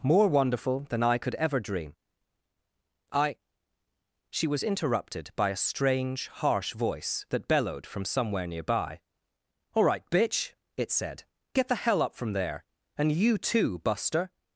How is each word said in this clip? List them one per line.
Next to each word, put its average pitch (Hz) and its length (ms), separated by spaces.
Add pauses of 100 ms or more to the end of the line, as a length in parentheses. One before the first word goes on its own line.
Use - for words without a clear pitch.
More 180 240
wonderful 135 600
than 117 140
I 120 140
could 120 180
ever 143 240
dream. 87 360 (1160)
I" 147 260 (920)
She - 180
was 143 160
interrupted 127 720
by 101 140
a 98 60
strange, 131 720
harsh 113 460
voice 104 560
that 117 180
bellowed 98 380
from 98 200
somewhere 101 420
nearby. 82 540 (720)
"All 220 100
right, 117 260
bitch!" - 440 (240)
it 123 140
said. 76 340 (280)
"Get 262 140
the 254 80
hell 196 260
up 127 140
from 113 180
there! 85 300 (340)
And 151 140
you 202 260
too, 139 420
buster!" 156 520 (240)